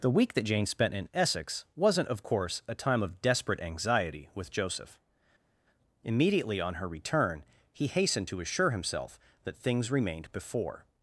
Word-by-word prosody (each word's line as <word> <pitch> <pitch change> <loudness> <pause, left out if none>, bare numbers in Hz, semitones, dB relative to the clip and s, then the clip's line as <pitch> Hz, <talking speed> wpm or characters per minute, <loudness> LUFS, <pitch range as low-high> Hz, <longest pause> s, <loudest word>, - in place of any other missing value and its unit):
The 130 - +4
week 230 - +5
that - - +1
Jane 105 -1 +2
spent 110 +2 +1
in 95 -3 -6
Essex - - +1
wasn't 180 -2 +4
of 100 - -4
course 95 -7 -1
a 115 - -4
time 125 -2 +1
of 95 -1 -7
desperate 125 -5 +2
anxiety 80 - -1
with - - -9
Joseph; - - -4 1.1
immediately 115 - +3
on 90 0 -3
her 95 +3 -5
return 80 -3 0 0.3
he 145 - -1
hastened 140 - +2
to 95 0 -6
assure 85 -3 +2
himself 65 - -4 0.2
that - - -8
things 125 -1 0
remained 95 - -1
before. - - -5
110 Hz, 165 wpm, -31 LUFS, 90-125 Hz, 1.1 s, week